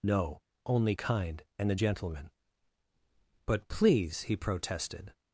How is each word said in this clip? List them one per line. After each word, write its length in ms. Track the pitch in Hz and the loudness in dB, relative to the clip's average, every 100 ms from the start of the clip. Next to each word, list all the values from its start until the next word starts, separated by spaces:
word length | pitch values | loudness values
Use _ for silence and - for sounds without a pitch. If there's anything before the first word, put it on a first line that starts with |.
"No; 380 | 101 101 82 - _ _ | 2 0 0 -6 _ _
only 300 | - 123 110 | 0 2 2
kind 500 | 101 - 113 87 80 - - | 0 0 -2 -2 -6 -12 -2
and 120 | 101 | 0
a 60 | |
gentleman." 560 | 95 107 101 90 78 73 _ _ _ _ _ _ _ _ _ _ _ | 2 2 0 -4 -8 -12 _ _ _ _ _ _ _ _ _ _ _
"But 220 | - 107 - | -2 -2 -2
please!" 560 | - 220 123 82 80 | 4 6 6 2 -6
he 120 | - | -4
protested. 800 | 104 - 92 - 87 - 85 95 - _ | -2 -2 -2 -4 -6 -6 -8 -14 -18 _